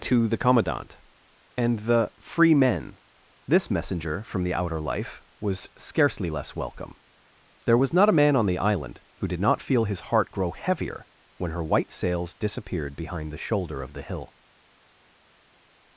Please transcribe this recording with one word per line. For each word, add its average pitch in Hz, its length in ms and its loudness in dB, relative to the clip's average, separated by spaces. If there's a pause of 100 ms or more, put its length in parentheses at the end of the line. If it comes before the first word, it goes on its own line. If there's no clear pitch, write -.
To 117 260 2
the 107 100 0
Commandant 110 600 0 (560)
and 120 240 0
the 113 400 2
"free 165 360 4
men" 92 420 2 (500)
this 175 240 2
messenger 85 520 -2
from 95 200 -2
the 90 100 0
outer 82 280 -2
life 76 400 -6 (180)
was 98 380 -4
scarcely - 520 0
less 76 260 -6
welcome. - 400 -8 (720)
There 117 120 6
was 131 180 2
not 196 160 4
a 165 100 4
man 147 140 6
on 110 140 4
the 90 100 0
island 76 440 -2 (160)
who 98 100 -4
did 85 140 -2
not 110 200 2
feel 120 220 2
his 101 160 -4 (100)
heart 110 220 2
grow 92 180 -2
heavier - 560 -6 (300)
when 87 160 -4
her 82 120 -2
white 92 280 0
sails 87 420 -2
disappeared 80 600 -4
behind 80 340 -6
the 73 160 -10
shoulder 78 360 -2
of 67 100 -10
the 71 100 -10
hill. 78 320 -8 (1600)